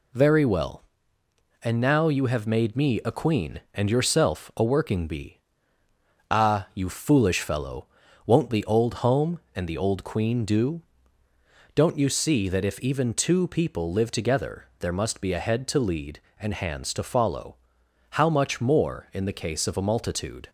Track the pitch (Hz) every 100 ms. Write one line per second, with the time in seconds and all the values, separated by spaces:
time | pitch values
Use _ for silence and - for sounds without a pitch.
0 | _ 117 147 156 139 87 67 - _ _
1 | _ _ _ _ _ _ 117 117 127 151
2 | 160 135 127 120 107 113 117 123 147 104
3 | 117 - 156 151 76 62 _ - 101 120
4 | - 160 135 76 - - 113 143 - 92
5 | 80 76 69 _ _ _ _ _ _ _
6 | _ _ _ 107 110 104 - - 92 -
7 | - 147 101 - - 76 67 64 - _
8 | _ _ - 127 135 110 - 110 120 -
9 | 120 131 160 170 _ - 87 78 98 95
10 | - 110 110 123 107 107 127 165 _ _
11 | _ _ _ _ _ _ _ - 160 151
12 | 139 - - 139 95 95 98 - 127 135
13 | 120 107 - 180 175 - 165 87 85 95
14 | 113 - 107 131 58 - - _ 87 90
15 | 110 - 95 85 104 117 131 147 107 80
16 | 71 - _ _ 107 98 90 69 67 -
17 | - 127 110 67 - - _ _ _ _
18 | _ - 160 147 139 - 120 147 76 64
19 | - 95 95 - 85 78 - 95 98 113
20 | 95 - 69 62 -